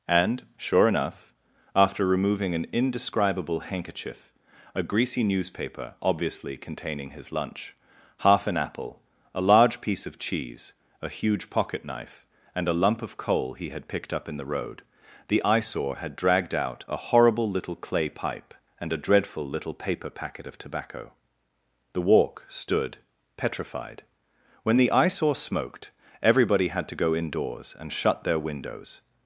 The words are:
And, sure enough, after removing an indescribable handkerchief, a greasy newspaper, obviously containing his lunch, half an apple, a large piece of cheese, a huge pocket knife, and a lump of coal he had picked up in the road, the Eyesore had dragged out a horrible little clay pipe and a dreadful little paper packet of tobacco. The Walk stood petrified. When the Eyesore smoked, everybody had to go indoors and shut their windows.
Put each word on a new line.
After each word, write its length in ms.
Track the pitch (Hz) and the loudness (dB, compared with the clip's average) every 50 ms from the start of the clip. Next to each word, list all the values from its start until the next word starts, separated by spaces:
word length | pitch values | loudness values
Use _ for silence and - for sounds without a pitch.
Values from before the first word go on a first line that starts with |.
| _ | _
And, 360 | - 87 85 87 104 123 127 - _ _ | 4 4 4 4 4 0 -4 -6 _ _
sure 300 | _ - - 92 90 104 | _ -4 2 6 6 6
enough, 440 | 113 98 76 69 87 - - - _ _ _ _ _ _ _ _ _ _ | 6 4 2 0 -2 -6 -12 -20 _ _ _ _ _ _ _ _ _ _
after 300 | 98 98 98 - - 98 | 4 4 4 4 0 2
removing 480 | 92 92 92 98 101 104 98 101 92 87 | 2 4 4 4 2 2 2 0 0 0
an 140 | 82 80 - | -2 -2 -2
indescribable 880 | - 120 127 135 123 120 - - - 110 104 98 92 92 80 73 85 76 | -2 0 0 0 -2 -4 -6 -4 0 2 2 2 0 -2 -2 -2 -4 -4
handkerchief, 680 | - - 98 90 87 - - - - 60 60 - _ _ _ _ _ _ _ - - - _ | -2 -6 -6 -6 -8 -8 -12 -10 -10 -10 -12 -12 _ _ _ _ _ _ _ -20 -20 -8 _
a 100 | 95 87 | -6 -4
greasy 400 | 76 98 110 127 123 - 127 113 | 0 0 0 0 0 0 0 2
newspaper, 720 | 101 95 95 87 - - - 76 65 - 67 64 58 - _ | 2 2 0 -2 -4 -6 -8 -8 -8 -8 -10 -12 -12 -12 _
obviously 560 | - 92 90 78 85 78 - - - 71 69 | 0 0 0 0 -2 -4 -4 -6 -8 -10 -10
containing 540 | 64 - - 78 - - 80 76 71 69 67 | -10 -10 -12 -12 -8 -6 -8 -6 -6 -8 -12
his 200 | 67 71 65 - | -12 -14 -14 -6
lunch, 440 | 76 78 71 67 - - - - - _ _ _ _ - - _ _ _ | -6 -6 -6 -6 -10 -14 -16 -16 -18 _ _ _ _ -20 -20 _ _ _
half 280 | - 101 101 98 - | 6 6 6 6 4
an 100 | 104 90 | -2 -2
apple, 440 | 80 71 - - - 65 60 62 _ _ _ _ _ _ _ - | -2 -2 -4 -6 -10 -10 -10 -12 _ _ _ _ _ _ _ -6
a 80 | 90 | 0
large 380 | 92 98 104 110 120 120 - - | 4 6 8 8 8 6 2 -4
piece 240 | - 110 98 - - | -4 -4 -4 -4 -6
of 140 | 87 78 _ | -10 -10 _
cheese, 540 | - - 98 80 67 60 58 57 - - _ _ _ _ _ _ | -6 -4 -4 -4 -6 -8 -12 -14 -16 -16 _ _ _ _ _ _
a 80 | - 80 | -10 -10
huge 400 | - - - 107 104 95 - _ | -6 -2 0 0 0 0 -2 _
pocket 360 | - 113 98 - - - - | -2 -2 0 0 -4 -8 -8
knife, 400 | 71 65 60 57 - - - _ _ _ _ _ _ _ | -8 -10 -10 -10 -14 -18 -20 _ _ _ _ _ _ _
and 140 | 90 87 | -2 0
a 60 | 87 82 | 0 2
lump 280 | 85 92 101 113 113 | 4 4 2 2 0
of 160 | 117 98 - | -6 -10 -10
coal 360 | - - - 98 80 67 65 64 | -8 -2 0 0 0 0 -4 -6
he 160 | - 90 73 | -8 -8 -8
had 180 | 69 78 - | -8 -10 -10
picked 260 | - - 87 - - 85 | -6 -8 -8 -6 -4 -6
up 140 | 78 - | -6 -4
in 100 | - 76 | -6 -8
the 80 | 71 69 | -8 -6
road, 380 | 69 73 69 62 57 55 - _ _ _ _ _ - - - _ | -4 -4 -4 -4 -6 -10 -14 _ _ _ _ _ -20 -20 -20 _
the 160 | - 104 107 - | 0 0 2 4
Eyesore 520 | 101 110 113 110 - - 82 71 69 67 | 4 2 2 2 -2 -2 -2 -2 -4 -4
had 200 | - 87 78 73 | -6 -8 -10 -6
dragged 360 | - 90 90 90 92 90 - 85 | 0 2 4 4 4 2 -2 -4
out 300 | 78 69 65 62 - - | -2 -2 -4 -6 -10 -8
a 100 | - - | -8 -8
horrible 520 | 80 - - - 120 120 120 107 117 117 107 | -8 -4 4 6 6 8 6 6 4 -2 0
little 260 | 92 92 - - 87 | -2 -2 -4 -4 -8
clay 340 | - - - 92 87 80 76 | -8 -8 -2 0 0 0 0
pipe 440 | - - - 76 58 50 _ _ - _ _ _ _ _ | -4 -6 -6 -6 -6 -8 _ _ -20 _ _ _ _ _
and 120 | 87 80 | -4 -4
a 60 | 80 | -4
dreadful 500 | 76 - - 101 101 95 - - 80 73 | -4 2 4 4 4 4 2 -8 -8 -6
little 260 | 69 71 78 - 85 76 | -4 -6 -6 -6 -6 -10
paper 360 | - - 101 87 - - 78 | -6 -4 -4 -4 -4 -6 -12
packet 380 | _ - 78 73 _ - 71 | _ -8 -10 -10 _ -12 -16
of 100 | 65 - | -16 -14
tobacco. 560 | _ - 73 71 76 69 _ - 64 55 55 _ _ _ _ _ _ _ _ _ _ _ _ _ _ _ _ _ | _ -14 -8 -8 -8 -10 _ -12 -14 -14 -14 _ _ _ _ _ _ _ _ _ _ _ _ _ _ _ _ _
The 80 | 92 | -2
Walk 440 | 87 92 110 101 76 67 - - - - | 4 6 6 6 6 4 -2 -18 -18 -14
stood 480 | - - - - 95 78 69 64 - - _ _ _ _ _ _ _ | -12 -12 -4 -2 0 0 0 -2 -8 -14 _ _ _ _ _ _ _
petrified. 680 | - - 117 - - 85 - - 69 57 55 55 - - _ _ _ _ _ _ _ _ _ _ _ _ | -6 -4 -4 -4 -6 -10 -8 -8 -10 -10 -10 -16 -18 -20 _ _ _ _ _ _ _ _ _ _ _ _
When 140 | 110 117 | 2 4
the 140 | 127 127 - | 4 4 4
Eyesore 440 | - 123 147 180 - - 160 151 139 | 4 2 2 2 0 0 0 0 0
smoked, 560 | - - - - 78 67 60 - - - - _ _ _ - - - | -2 -4 -4 -4 -4 -4 -6 -10 -16 -20 -20 _ _ _ -20 -14 2
everybody 460 | - 113 117 131 120 95 104 95 95 | 4 4 6 6 6 4 4 2 2
had 200 | 85 - 92 82 - | 2 0 -4 -4 -4
to 60 | - | -2
go 200 | - 87 82 80 | 0 2 2 2
indoors 600 | 82 85 78 78 80 71 64 62 57 - - - - | 0 -2 -2 -4 -4 -4 -4 -6 -8 -12 -14 -14 -12
and 140 | 80 78 - | -12 -8 -8
shut 300 | - - 107 - - - | 0 2 0 0 2 -2
their 160 | 92 82 80 | -2 0 0
windows. 640 | 76 78 76 69 67 62 55 52 50 - - - _ _ _ _ _ | -2 -4 -6 -6 -8 -10 -10 -10 -12 -14 -14 -16 _ _ _ _ _